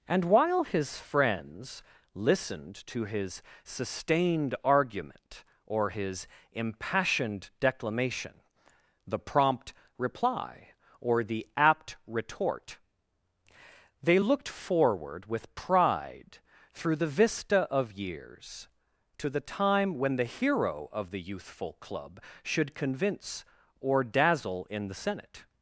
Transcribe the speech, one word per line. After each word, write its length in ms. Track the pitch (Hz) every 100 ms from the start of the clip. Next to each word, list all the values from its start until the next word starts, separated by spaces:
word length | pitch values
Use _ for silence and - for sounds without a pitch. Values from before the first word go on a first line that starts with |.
| -
And 180 | 185
while 380 | 175 214 330 359
his 340 | 311 175 139 -
friends 840 | - 143 131 92 71 82 127 - - - _
listened 640 | 92 113 185 - 87 73 - -
to 180 | 120
his 360 | 104 107 95 - - -
sustained 920 | - - 120 - - 160 175 165 143 -
argument 800 | 127 143 131 98 73 - _ - _ _
or 260 | _ 110 101
his 380 | 107 98 92 - - _
impassioned 1000 | 110 113 104 - 190 180 - 117 101 - _
declamation, 760 | 131 - 113 113 127 - - - _ _ _ _ _ _
the 140 | - 107
prompt 540 | - 147 139 127 - - _ -
reply 720 | 123 - 247 247 - - - _ _ _
or 220 | 123 117
the 240 | 107 110 -
apt 420 | - 151 156 - - -
retort, 720 | 113 - - 180 62 - - _ _ _ _ _ _ _ - - - _ _
they 180 | 139 185
looked 300 | 202 277 -
forward 760 | - - 175 139 95 73 82 104
with 280 | 110 - -
pride 840 | - 185 160 87 71 64 - - _ _ _
through 240 | - 165 151
the 120 | 160
vista 540 | 139 220 - - 202 170
of 200 | 139 117
years 760 | 98 95 76 62 - - - - _ _ _ _ -
to 120 | 147
the 100 | 139
time 560 | - - 202 202 196 147
when 200 | 135 131
the 100 | 120
hero 640 | - 269 262 104 76 76
of 180 | 107 95
the 100 | 98
youthful 540 | 87 95 - - 90 -
Club 420 | - 95 71 85 - -
should 320 | - - 147 -
convince 680 | 139 131 202 170 - - - _ _ _
or 240 | 135 135
dazzle 600 | 123 131 160 156 104 92 -
in 180 | 104 101
the 60 |
senate. 540 | 95 - 202 - - - _